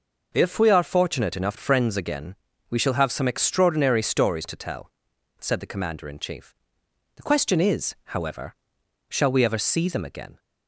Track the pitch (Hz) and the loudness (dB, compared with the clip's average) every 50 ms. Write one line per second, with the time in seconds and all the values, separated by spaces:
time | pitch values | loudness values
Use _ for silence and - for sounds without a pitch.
0 | _ _ _ _ _ _ _ 127 170 180 - - 220 220 202 180 170 - - 180 | _ _ _ _ _ _ _ 2 2 2 2 4 6 6 6 4 4 2 2 2
1 | 180 175 - 131 110 87 - 95 92 101 - - - - 139 131 123 113 98 101 | 2 2 0 -2 -2 -2 -2 -2 -2 -2 -4 -4 0 2 2 2 2 2 0 -2
2 | 87 85 78 71 73 85 92 _ _ _ _ _ _ _ 120 117 - 135 120 131 | -4 -4 -6 -6 -8 -10 -14 _ _ _ _ _ _ _ -4 0 0 0 2 2
3 | 139 127 - - 135 127 - - - - - - 185 175 156 151 143 135 123 113 | 0 0 0 -2 -2 -2 0 -2 -4 -2 2 2 2 4 4 2 2 2 2 2
4 | 107 - - - 127 104 87 80 76 - - - - - 73 58 50 _ _ _ | 0 -2 0 2 2 2 0 -2 -6 -10 -12 -10 -8 -8 -8 -8 -12 _ _ _
5 | _ _ _ _ _ _ _ _ - - 123 90 92 - - 98 92 82 80 76 | _ _ _ _ _ _ _ _ -4 -4 -4 -4 -4 -8 -6 -4 -4 -4 -6 -8
6 | - 73 73 76 - - 82 65 - - _ _ _ _ _ _ _ _ _ _ | -10 -12 -10 -10 -8 -8 -10 -12 -12 -20 _ _ _ _ _ _ _ _ _ _
7 | _ _ _ - - - 294 285 - - 185 160 175 208 156 85 - - - _ | _ _ _ -16 0 0 2 2 2 2 2 2 2 2 0 0 -4 -8 -10 _
8 | _ - - - 82 78 - - 65 - _ _ _ _ _ _ _ _ _ _ | _ -6 -4 -4 -4 -4 -6 -8 -10 -12 _ _ _ _ _ _ _ _ _ _
9 | _ _ - - 151 135 131 131 120 107 110 107 - - - 165 170 180 - 113 | _ _ -2 0 0 2 4 4 4 4 2 0 -2 -2 0 0 0 0 -2 -4
10 | 82 71 - - - 50 - _ _ _ _ _ _ | -6 -6 -10 -12 -14 -14 -18 _ _ _ _ _ _